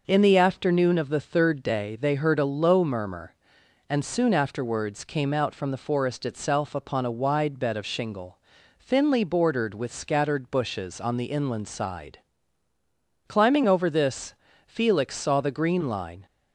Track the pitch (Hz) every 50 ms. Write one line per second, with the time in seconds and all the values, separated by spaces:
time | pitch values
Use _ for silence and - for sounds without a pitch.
0 | _ - 190 196 202 202 190 185 180 190 185 - - 185 175 180 175 175 175 170
1 | 151 131 151 143 - _ - 175 165 165 156 135 - - 110 104 104 104 110 110
2 | 139 147 143 135 156 160 156 139 143 143 139 143 160 170 180 190 180 147 127 113
3 | 104 98 90 85 82 - _ _ _ _ _ _ _ _ _ _ _ _ 147 147
4 | 139 - - - 247 240 202 151 143 - - - 131 113 113 110 107 107 101 -
5 | - - - 156 143 139 147 151 147 131 - - 147 139 135 127 - - 151 139
6 | 135 127 120 - - 123 - - - - 143 143 147 - - 143 _ - 143 131
7 | 127 123 117 117 131 139 143 151 151 151 139 127 131 117 110 107 101 - - -
8 | 120 110 104 95 90 90 - _ _ _ _ - _ _ _ _ _ - 254 269
9 | 285 302 269 240 208 147 175 175 170 160 139 127 113 107 98 101 120 120 - -
10 | - - 156 147 147 147 147 139 127 _ - 131 117 - - 107 95 90 - -
11 | - 120 120 123 123 - 143 147 147 135 117 107 104 - - - 110 95 92 85
12 | 76 71 - - _ _ _ _ _ _ _ _ _ _ _ _ _ _ _ _
13 | _ _ _ _ _ _ - 208 208 240 285 294 262 202 190 175 180 170 143 156
14 | 147 135 - - - - _ _ _ _ _ _ _ _ _ - 226 233 196 151
15 | 131 - - - - 156 139 139 131 143 123 - 160 165 180 180 160 131 110 98
16 | 90 82 85 95 98 _ _ _ _ _